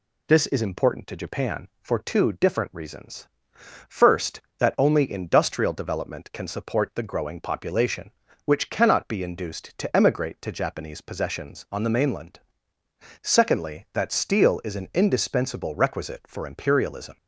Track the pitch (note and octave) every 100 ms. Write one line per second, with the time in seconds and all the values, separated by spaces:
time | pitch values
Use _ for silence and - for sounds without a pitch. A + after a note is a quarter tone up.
0 | _ _ - D#3+ - C3 G#2 F#2 B2+ -
1 | - F#2 E2+ - B2 D#2 - _ - A2+
2 | - A3 C3+ G2 F#3 - G2+ E2+ D#2 -
3 | - - - _ _ _ - - - -
4 | A#3 F2 - - _ _ A#2+ - C#3+ D3+
5 | C#3 G2 F2 C3+ D#3+ - G2+ E2 E2 D#2+
6 | D2+ D2+ - - F2 - - A2 G#2+ -
7 | A2 E2+ D2+ E2+ - D#2 F2 F#2+ B2 -
8 | - _ _ _ - C#3+ - - A3+ A2+
9 | - G2+ F2+ F2+ F2 E2 - - - F#3+
10 | G#3 G2+ E2 - - F#2+ F2 D#2+ D#2 D2+
11 | - F#2 F2+ - D2+ - - G2+ A2+ A#2
12 | C#3+ D#2+ - - _ _ _ _ _ _
13 | - - - - A3+ A#2 D#2+ D#2 - A2
14 | F#2+ - - G#3 C#3 F2 A2 G2 F#2 -
15 | G#2 B2 - B2+ B2+ G2 E2+ D2+ C3 -
16 | F2 - _ - D2+ D2 C#3 C#3+ F2+ C#2
17 | - -